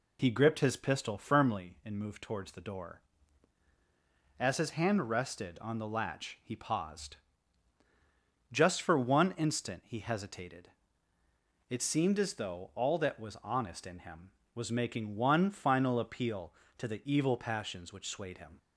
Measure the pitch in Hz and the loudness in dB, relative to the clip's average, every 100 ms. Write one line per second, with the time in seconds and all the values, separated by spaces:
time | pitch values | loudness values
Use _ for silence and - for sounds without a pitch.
0 | _ _ 131 110 147 156 139 - - 135 | _ _ 2 6 4 6 0 0 0 0
1 | - 101 - 143 135 101 90 90 110 101 | -2 -8 4 6 6 2 -6 -14 -8 -6
2 | 104 101 - 107 92 - 90 95 85 82 | -6 -8 -6 -6 -6 -12 -10 -8 -10 -14
3 | _ _ _ _ _ _ _ _ _ _ | _ _ _ _ _ _ _ _ _ _
4 | _ _ _ _ 123 135 - - 180 208 | _ _ _ _ 0 2 -2 0 2 4
5 | 120 113 135 - 92 82 110 113 107 110 | 2 0 -2 -6 -10 -8 -6 -4 -4 -4
6 | 101 - - - - 113 - 107 78 73 | -4 -6 -12 -14 -10 -10 -2 -2 -2 -12
7 | - - _ _ _ _ _ _ _ _ | -16 -18 _ _ _ _ _ _ _ _
8 | _ _ _ _ _ 117 170 - - 156 | _ _ _ _ _ 4 4 4 2 2
9 | 120 139 185 185 156 151 - 90 _ 113 | 4 4 4 2 0 0 -6 -10 _ -10
10 | 107 110 98 - 87 87 - _ _ _ | -4 -4 -6 -12 -14 -14 -20 _ _ _
11 | _ _ _ _ _ _ _ 120 - 156 | _ _ _ _ _ _ _ -2 0 4
12 | 175 202 196 - 101 87 95 - 127 165 | 4 4 0 -2 -6 -6 -10 0 2 2
13 | 147 - 110 - 110 123 104 - 92 87 | 0 -2 -12 -10 -2 -2 -2 -8 -12 -12
14 | 90 82 95 _ _ 117 107 117 120 120 | -14 -16 -18 _ _ -8 -2 -2 -2 -2
15 | 107 104 127 156 196 202 143 131 131 120 | -6 0 4 6 4 2 2 4 4 0
16 | 110 - 120 101 82 _ _ - 117 104 | -2 -2 -4 -4 -10 _ _ -10 -8 -6
17 | 139 143 135 123 - 110 101 92 87 95 | 0 2 4 0 0 -4 -4 -10 -12 -12
18 | - - 95 87 80 82 _ | -10 -10 -10 -12 -16 -20 _